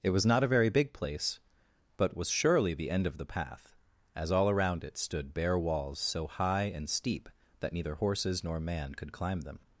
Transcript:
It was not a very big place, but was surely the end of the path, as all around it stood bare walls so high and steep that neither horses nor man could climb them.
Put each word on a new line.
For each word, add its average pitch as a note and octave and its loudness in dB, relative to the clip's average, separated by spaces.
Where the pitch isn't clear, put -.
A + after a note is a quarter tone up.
It F#2+ 2
was F#2+ 4
not A#2+ 6
a C3+ 2
very A#2+ 6
big C#3 2
place, - -4
but F#2+ 2
was E2+ -2
surely D3+ 4
the D2+ -2
end F2+ 2
of D2 -4
the C#2+ -6
path, - -8
as D#2+ -2
all F#2+ 4
around F#2 0
it - -10
stood C#2+ -4
bare F2 2
walls D2+ -2
so - -2
high F#2+ 0
and D#2 -4
steep - -2
that - -4
neither D#2 -2
horses F#2+ 0
nor E2 -2
man D#2+ -4
could - -10
climb F2+ -4
them. C#2 -10